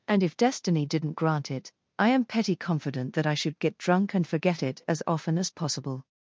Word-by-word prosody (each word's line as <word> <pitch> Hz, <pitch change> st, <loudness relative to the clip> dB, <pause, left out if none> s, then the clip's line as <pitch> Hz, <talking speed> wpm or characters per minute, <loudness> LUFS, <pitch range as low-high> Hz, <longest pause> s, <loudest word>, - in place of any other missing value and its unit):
And 205 Hz, -2 st, +4 dB
if 175 Hz, -3 st, 0 dB
Destiny 190 Hz, -, +2 dB
didn't 155 Hz, 0 st, -2 dB
grant 155 Hz, -4 st, 0 dB
it, 130 Hz, -1 st, -8 dB, 0.3 s
I 205 Hz, -, +6 dB
am 260 Hz, -1 st, +5 dB
petty 220 Hz, -5 st, 0 dB
confident 145 Hz, -6 st, -3 dB
that 155 Hz, -1 st, +1 dB
I 150 Hz, -, +3 dB
should 150 Hz, 0 st, -2 dB
get 160 Hz, -, 0 dB
drunk 190 Hz, +3 st, +2 dB
and 180 Hz, -4 st, +2 dB
forget 165 Hz, +1 st, 0 dB
it 130 Hz, -1 st, -3 dB
as 165 Hz, -2 st, 0 dB
often 165 Hz, -1 st, 0 dB
as 180 Hz, 0 st, 0 dB
possible. 135 Hz, -4 st, -4 dB
160 Hz, 210 wpm, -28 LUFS, 150-185 Hz, 0.3 s, I